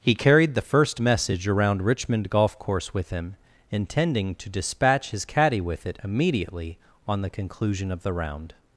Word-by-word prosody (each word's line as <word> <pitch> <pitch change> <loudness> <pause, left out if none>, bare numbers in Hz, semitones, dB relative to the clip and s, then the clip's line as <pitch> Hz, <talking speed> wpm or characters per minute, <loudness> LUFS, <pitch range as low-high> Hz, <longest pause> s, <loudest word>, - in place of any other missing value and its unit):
He 120 - +4
carried 145 +5 +6
the 110 - 0
first 145 -2 +2
message 100 -6 +1
around 100 -1 +2
Richmond 115 -3 -1
golf 105 0 +3
course 95 -3 -4
with 90 -5 -4
him, 90 +1 -7 0.3
intending 105 - -1
to 105 - -13
dispatch 130 +8 +1
his 100 -3 -5
caddy 150 -2 +3
with 85 -3 -6
it - - -7
immediately 100 - -2 0.3
on 100 -1 -1
the 95 - -5
conclusion 100 -1 -4
of 90 -1 -7
the 100 - -2
round. 80 -2 -7
100 Hz, 170 wpm, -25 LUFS, 95-120 Hz, 0.3 s, carried